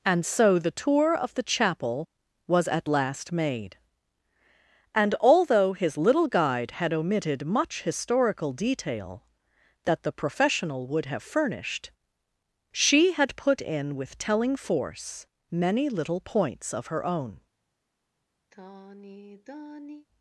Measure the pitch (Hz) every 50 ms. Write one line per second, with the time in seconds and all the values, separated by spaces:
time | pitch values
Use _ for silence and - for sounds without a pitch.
0 | _ 202 180 170 165 - - - 233 208 185 175 160 170 - - - 285 285 285
1 | 302 320 339 - - - - - - - - - 233 190 165 _ - 120 117 135
2 | 160 _ _ _ _ _ _ _ _ - 180 180 170 - 123 160 - 151 147 143
3 | 135 131 139 - - - 175 170 160 147 131 113 104 92 - _ _ _ _ _
4 | _ _ _ _ _ _ _ _ _ _ _ _ _ _ _ _ _ _ - 220
5 | 208 208 - - - 240 302 359 359 - 226 208 190 190 190 - 185 160 - 151
6 | 160 214 269 330 339 262 - 180 160 139 127 123 120 - - - 175 160 165 160
7 | 160 175 214 202 - 160 143 127 139 151 202 262 330 - - - - 175 156 -
8 | - - 240 262 254 220 - - 160 143 127 127 196 247 269 - - 160 120 107
9 | 95 87 92 - _ _ _ _ _ _ _ _ _ _ _ _ _ - 165 -
10 | - 156 - - - 143 - - - - - - 196 160 139 131 127 127 147 160
11 | 156 131 139 107 - - - 302 311 233 151 90 - - - - - - _ _
12 | _ _ _ _ _ _ _ _ _ _ _ _ _ _ - - - - 285 294
13 | 349 370 339 - 285 - - - - 285 277 - - - 156 147 143 143 143 135
14 | 131 - - - - - 214 220 233 254 269 - - - 185 139 110 82 - -
15 | - - - - - _ _ _ _ _ 170 170 175 180 202 240 294 294 240 170
16 | 143 - 170 185 _ - - 220 180 131 98 - - - - 110 120 - 165 156
17 | - 170 180 165 131 113 92 123 _ _ _ _ _ _ _ _ _ _ _ _
18 | _ _ _ _ _ _ _ _ _ _ _ - 185 190 196 196 190 196 202 202
19 | 202 202 196 202 202 - 202 196 _ - 277 302 294 294 294 294 294 285 302 294
20 | 294 _ _ _